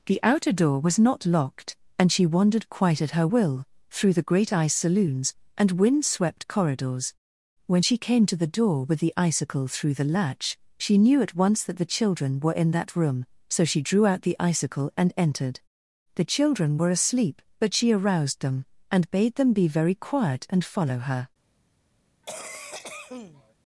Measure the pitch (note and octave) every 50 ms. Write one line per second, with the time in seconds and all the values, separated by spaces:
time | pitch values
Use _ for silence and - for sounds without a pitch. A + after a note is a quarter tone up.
0 | _ - G3 - - G#3+ C4+ E4 - D4+ G3+ E3 F3 D3 C#3 C#3 D3 F3 E3+ -
1 | A3 B3 C4 - - F3 F3 E3 C3+ C3+ _ - - - - _ - - _ -
2 | F#3 F3 - - F#3 D#3+ D#3+ F3+ G3+ G#3 G#3 A3+ - _ - - G3 F3+ D#3+ -
3 | D#3 C#3 - E3+ E3 D#3+ G#3+ B3 G#3 D3+ C3 B2+ C3+ _ - - _ _ - -
4 | - G3 F3 F3 D#3 - E3+ F#3 A3 - A3 E3+ D#3 D3+ - - - E3 F3+ G#3+
5 | G3+ D#3 C3 C3 C3 - - - - - _ - G#3 F#3+ F3+ E3+ G3 A#3+ C#4 D4+
6 | C#4+ - - - F#3 D#3 - _ - - - G#3+ F3+ D3+ C3+ - C3+ C3 B2+ B2+
7 | B2+ - - _ _ _ _ _ _ _ _ _ _ - F3+ F3+ F3 - B3+ A3+
8 | - - B3 A#3+ G#3+ - F#3+ E3 E3+ D#3 - A3 A#3 G#3+ D#3+ C3+ C3 C3+ D#3+ D3+
9 | E3 E3 - - F3+ E3+ D3+ - D3+ - - C#3+ C3+ B2+ - - - D3+ C#3 -
10 | C#3 C#3+ D#3+ G3+ G3 C3+ C3 _ - - - _ - - _ _ - - G#3 G3
11 | G#3 A#3+ C#4+ C#4+ A3 - - E3+ F#3 G3 G#3+ - - - - F3+ F3 - - -
12 | A3+ G3+ F3+ - C#3+ C3+ C3+ C#3 D3 D#3+ D#3+ F3 E3 E3 E3 E3+ - - - F3
13 | E3 D3 C3 B2+ B2 _ - - _ _ - - E3+ C#3+ - E3 C#3 - F#3+ G3+
14 | A3 G3+ F#3 F3+ - F3+ E3+ - F3 F3 E3 - - C#3 - C#3+ C#3 D3+ _ -
15 | F3+ F3+ - - F3+ D3+ C3+ - C#3 B2+ B2+ - _ _ _ _ _ _ _ _
16 | _ _ _ - E3 - - - D4 D4+ C#4 - E3+ D3 D3 D3 E3 C#3+ C#3 -
17 | - - - B3+ A#3 D3+ - - _ _ _ _ A3 G#3 - - A#3+ A#3 A3 G3
18 | F#3 G#3 F#3 E3 D3 C#3 - _ - C3+ C3 C3+ C3+ _ - - - _ - F#3
19 | E3 _ - F#3+ G#3+ A#3+ - - C#4 B3+ A3 G3+ F3+ D#3+ D3 D#3+ D#3+ E3+ F#3+ _
20 | - - - C#4+ A3+ D3 C3 B2+ - - F#3+ F#3 E3+ - - G#3 E3 C3 B2+ A#2+
21 | B2 C#3 C3 B2+ B2 _ _ _ _ _ _ _ _ _ _ _ _ _ _ _
22 | _ _ _ _ _ - D#5+ D#5+ - - - D5 D5 C#5+ D5+ - - E5 D#5 D5+
23 | - - B3+ B3 A3 F3 D3+ C#3 _ _ _ _ _ _